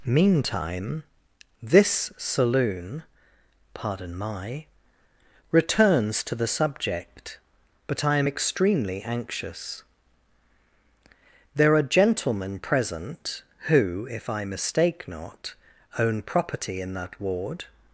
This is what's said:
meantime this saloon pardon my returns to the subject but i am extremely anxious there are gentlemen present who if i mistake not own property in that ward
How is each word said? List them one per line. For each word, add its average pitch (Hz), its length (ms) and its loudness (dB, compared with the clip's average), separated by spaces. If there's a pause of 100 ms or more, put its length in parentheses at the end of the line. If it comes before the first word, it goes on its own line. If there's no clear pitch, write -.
meantime 123 960 2 (580)
this 156 560 4
saloon 120 840 0 (720)
pardon 95 400 -6
my 107 500 -8 (840)
returns 160 720 4
to - 100 -6
the 117 140 -2
subject - 920 -4 (460)
but - 180 -4
i 147 140 2
am 143 100 2
extremely 143 760 0
anxious 117 840 -8 (1700)
there 151 220 6
are 156 60 6
gentlemen 123 760 2
present 107 840 -4 (260)
who 110 420 2
if 113 200 -8
i 107 160 -4
mistake 156 600 -2
not - 480 -12 (440)
own 113 240 0
property - 580 -4
in 92 140 -6
that 90 260 -8
ward 98 460 -4 (280)